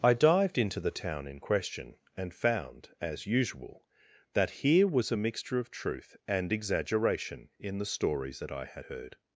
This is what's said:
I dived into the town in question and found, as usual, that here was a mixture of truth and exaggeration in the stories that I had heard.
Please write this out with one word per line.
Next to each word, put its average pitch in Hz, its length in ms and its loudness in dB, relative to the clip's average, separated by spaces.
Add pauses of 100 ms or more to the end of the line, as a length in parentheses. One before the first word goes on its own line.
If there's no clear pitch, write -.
I 123 120 8
dived 175 420 6
into 107 220 0
the 85 100 0
town 76 380 -6
in 69 120 -10
question 87 560 -2 (220)
and 92 160 -6
found, 76 560 -2 (100)
as 80 280 -6
usual, 101 580 -2 (480)
that - 280 0
here 170 260 6
was 139 240 0
a 113 60 2
mixture 113 440 -2
of 120 100 -8
truth - 460 -6 (100)
and 92 260 0
exaggeration 98 1000 0 (100)
in 98 200 -6
the 101 60 -2
stories 69 540 -2
that 73 140 -8
I 67 140 -6
had - 200 -14
heard. 64 320 -12 (240)